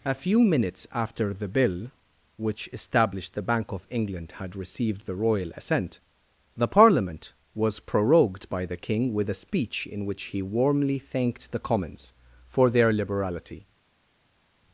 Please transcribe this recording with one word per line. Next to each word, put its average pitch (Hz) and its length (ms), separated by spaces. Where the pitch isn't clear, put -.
A 135 120
few 208 240
minutes 147 520
after 113 400
the 98 160
bill 107 440
which 110 380
established 107 640
the 104 80
Bank 113 280
of 95 200
England 98 480
had 92 160
received 101 500
the 98 80
royal 101 420
assent, 110 440
the 117 100
Parliament 123 680
was 107 260
prorogued 110 720
by 92 160
the 90 120
King 117 360
with 104 160
a 101 60
speech - 500
in 101 220
which - 280
he 98 60
warmly 139 560
thanked 123 540
the 117 80
Commons 90 540
for 127 240
their 113 200
liberality. 98 760